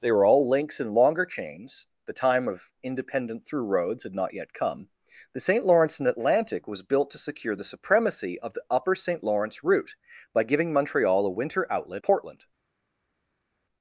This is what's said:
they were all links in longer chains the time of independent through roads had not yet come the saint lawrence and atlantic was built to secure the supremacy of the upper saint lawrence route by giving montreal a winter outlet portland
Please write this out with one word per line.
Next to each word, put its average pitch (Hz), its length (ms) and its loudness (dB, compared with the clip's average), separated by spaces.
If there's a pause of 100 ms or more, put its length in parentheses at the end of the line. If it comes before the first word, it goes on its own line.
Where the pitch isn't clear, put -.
they 120 100 2
were 101 140 6
all 123 240 6
links 143 300 0
in 110 160 -4
longer 156 320 4
chains 87 580 -12 (220)
the 110 60 -10
time 127 340 0
of 95 340 -10
independent 127 640 -6
through 135 200 -4
roads 98 380 -2
had 98 120 -10
not 95 180 -4
yet 90 180 -10
come 90 380 -6 (440)
the - 60 -8
saint 202 240 0
lawrence 165 360 4
and 135 80 0
atlantic 127 600 0
was 101 140 -10
built 139 300 0
to - 80 -10
secure 117 360 -4
the 92 80 -12
supremacy 180 760 0
of 110 140 -10
the - 160 -8
upper 151 260 0
saint - 280 -4
lawrence 107 400 -2
route 165 320 0 (380)
by 110 100 4
giving 151 300 0
montreal 104 540 2
a 95 40 0
winter 143 400 -4
outlet 90 320 -6
portland - 440 -2 (1400)